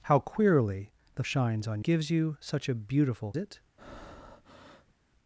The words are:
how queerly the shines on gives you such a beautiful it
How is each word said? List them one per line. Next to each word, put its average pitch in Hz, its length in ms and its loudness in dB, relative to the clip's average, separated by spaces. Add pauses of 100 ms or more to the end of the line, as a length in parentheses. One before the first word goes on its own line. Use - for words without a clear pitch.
how 147 140 4
queerly 120 760 2 (220)
the 131 80 -4
shines 117 460 -2
on 107 160 -4
gives 160 260 0
you 160 300 0
such - 280 -6
a 127 80 -2
beautiful 110 600 -2
it 202 220 -10 (1700)